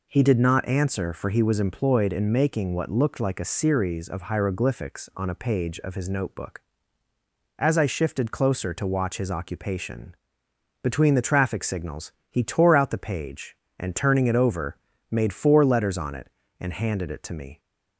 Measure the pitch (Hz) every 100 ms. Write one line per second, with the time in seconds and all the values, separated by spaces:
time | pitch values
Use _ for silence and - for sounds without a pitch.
0 | _ 143 135 120 123 131 - 135 147 -
1 | 85 85 101 110 110 107 98 - 135 123
2 | 101 90 104 120 143 113 95 87 80 104
3 | 147 - 104 92 87 - 156 143 92 82
4 | 82 92 - 110 101 95 127 127 67 -
5 | - - 92 87 120 101 85 82 - 90
6 | 90 98 95 - - - _ _ _ _
7 | _ _ _ _ _ - 147 160 147 -
8 | 160 - 117 - 135 135 92 85 98 92
9 | 92 - 95 85 - 85 104 92 - 58
10 | 76 - _ _ _ _ _ _ 127 127
11 | 151 139 - 143 131 101 - 90 82 76
12 | - _ _ 123 117 - 170 151 139 107
13 | - 90 69 69 - _ _ - 92 -
14 | 139 135 123 117 127 87 73 - _ _
15 | _ 113 110 - 147 151 139 120 104 90
16 | 73 69 - _ _ _ 90 87 113 104
17 | 85 73 - 82 69 76 _ _ _